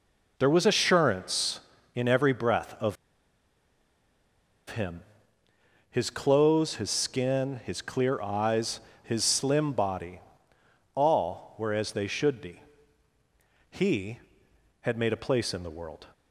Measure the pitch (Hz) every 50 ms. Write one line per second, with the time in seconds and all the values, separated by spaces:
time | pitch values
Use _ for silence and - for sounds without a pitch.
0 | _ _ _ _ _ _ _ _ 135 139 156 175 170 220 - - - - 190 175
1 | 160 127 95 92 92 - - - - - - - - _ _ _ _ _ _ 123
2 | 120 123 123 127 147 139 127 110 117 120 107 87 85 - - - 110 107 98 -
3 | _ _ _ _ _ _ _ _ _ _ _ _ _ _ _ _ _ _ _ _
4 | _ _ _ _ _ _ _ _ _ _ _ _ _ - - 117 101 87 85 85
5 | - - _ _ _ _ _ _ _ _ _ _ _ _ _ _ _ _ - 127
6 | 120 - - - - 143 139 143 151 151 160 160 160 156 - - 143 - - -
7 | - - - 131 127 131 135 135 131 135 135 120 - - 90 - - - - 131
8 | 127 127 139 - 101 101 101 104 107 113 113 113 117 - - - - - - _
9 | _ - 120 110 104 - - - - 135 143 151 151 147 131 107 101 98 92 90
10 | 85 87 92 - - - _ _ _ _ _ _ _ _ _ _ _ _ _ 143
11 | 143 156 160 123 87 87 92 - - - - - 110 110 104 107 107 - - 110
12 | 101 101 - - - 147 135 104 98 90 85 - - - _ _ _ _ _ _
13 | _ _ _ _ _ _ _ _ _ _ _ _ _ _ - - 175 202 156 104
14 | 92 104 117 - - _ _ _ _ _ _ _ _ _ _ _ - 123 117 113
15 | 117 113 107 - - - 135 120 110 - - 90 90 85 78 82 85 80 76 -
16 | - - _ _ _ _